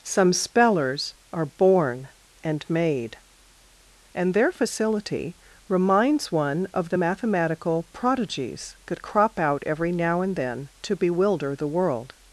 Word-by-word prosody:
Some 185 -3 +4
spellers 180 - +3 0.2
are 165 -2 -2
born, 145 -6 +3 0.3
and 155 -3 -3
made, 155 -9 -1 1.0
and 180 +1 0
their 235 - +4
facility 220 - -2 0.3
reminds 200 +10 +3
one 155 +3 0
of 185 -3 -2
the 180 - 0
mathematical 170 -3 0
prodigies 250 -3 -3
that - - -7
crop 215 -1 +2
out 145 -4 +1
every 170 +3 -1
now 170 0 +1
and 190 0 -2
then 130 -1 -5
to 205 -2 -2
bewilder 175 -5 +1
the 150 +1 -4
world. 145 -7 -2
175 Hz, 125 wpm, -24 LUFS, 155-195 Hz, 1.0 s, Some